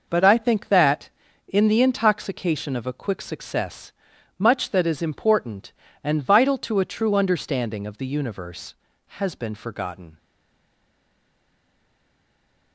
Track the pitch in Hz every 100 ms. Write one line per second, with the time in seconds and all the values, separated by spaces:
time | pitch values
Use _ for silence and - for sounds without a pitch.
0 | _ 170 190 233 240 220 - 190 147 147
1 | - _ _ _ - 196 214 214 262 247
2 | 220 202 - - 180 156 - 127 123 -
3 | - 190 - 160 - 135 95 - - _
4 | _ _ _ _ 208 262 - 190 165 156
5 | 165 147 220 214 120 101 - _ _ _
6 | 147 156 131 208 262 269 - 208 185 -
7 | 226 202 190 180 - 135 117 104 104 104
8 | 131 147 131 98 87 85 - _ _ _
9 | _ - 196 - 113 107 117 107 92 87
10 | 85 80 _ _ _ _ _ _ _ _
11 | _ _ _ _ _ _ _ _ _ _
12 | _ _ _ _ _ _ _